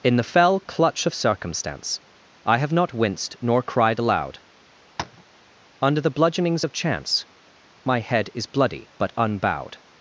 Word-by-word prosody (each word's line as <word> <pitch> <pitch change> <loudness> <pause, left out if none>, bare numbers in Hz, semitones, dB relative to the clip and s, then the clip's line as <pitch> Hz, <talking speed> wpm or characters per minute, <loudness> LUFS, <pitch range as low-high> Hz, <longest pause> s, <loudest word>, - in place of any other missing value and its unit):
In 125 -1 +5
the 120 - +3
fell 175 +10 +4
clutch 165 -3 +1
of 170 - 0
circumstance 105 - -2 0.5
I 115 - +5
have 150 +2 -2
not 175 -1 +2
winced 115 -5 -2
nor 120 +1 +2
cried 115 -2 +2
aloud; 115 -1 0 1.4
Under 145 +3 +3
the 160 - +2
bludgeonings 165 +1 +1
of 160 - -3
chance - - 0 0.6
My 125 -2 +1
head 110 - -1
is - - -5
bloody, - - -1
but - - -2
unbowed. 110 -4 -2
130 Hz, 145 wpm, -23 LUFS, 115-165 Hz, 1.4 s, In